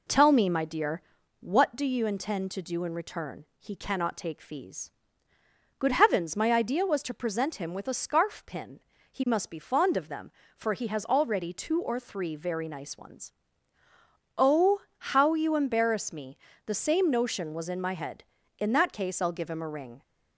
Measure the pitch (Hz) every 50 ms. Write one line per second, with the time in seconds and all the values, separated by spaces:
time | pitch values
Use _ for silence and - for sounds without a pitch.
0 | _ - - 262 294 302 294 247 202 180 175 160 160 160 175 156 151 147 160 175
1 | _ _ _ _ _ _ _ _ - 170 185 233 294 - - 247 285 269 254 247
2 | 220 214 202 190 - - 208 190 190 190 - 190 170 175 175 170 180 170 165 170
3 | 165 - - 170 156 139 95 - 156 _ _ _ - - 202 _ - - 202 180
4 | 170 170 - - - 170 151 _ - - 156 139 117 92 160 - - - _ _
5 | _ _ _ _ _ _ _ _ _ _ _ _ _ _ _ _ - 269 254 -
6 | 427 440 311 196 170 156 - 202 214 233 233 233 226 196 262 330 392 381 302 277
7 | - - 226 _ - 226 185 220 262 320 - - 180 165 175 190 208 262 247 -
8 | - - - 311 381 415 - - _ - - 165 117 101 135 - _ _ _ _
9 | _ _ _ - 262 247 233 208 - - 165 156 - - 254 285 349 392 277 190
10 | 151 160 151 113 92 - _ _ - - _ _ - 220 196 - 254 202 208 214
11 | - - 262 285 311 233 214 185 175 170 180 - - - 311 339 - - 233 254
12 | - - - 196 185 165 156 147 156 180 165 160 160 160 156 139 139 - - -
13 | - - - - - - _ _ _ _ _ _ _ _ _ _ _ _ - _
14 | _ _ _ _ _ _ _ - 262 269 294 320 359 392 403 392 - _ _ _
15 | - - - 269 285 311 320 320 311 320 311 302 285 247 226 226 226 233 226 208
16 | - - - 156 135 131 135 _ - - - _ _ - 214 - - 302 311 370
17 | 381 330 254 240 247 233 - - 170 156 156 165 165 170 180 185 185 - 190 160
18 | 156 131 107 - - _ _ _ _ _ _ _ 208 214 233 285 359 - - -
19 | 190 180 185 - 190 170 170 170 165 160 165 160 165 156 151 147 135 120 117 139
20 | _ _ _ _ _ _ _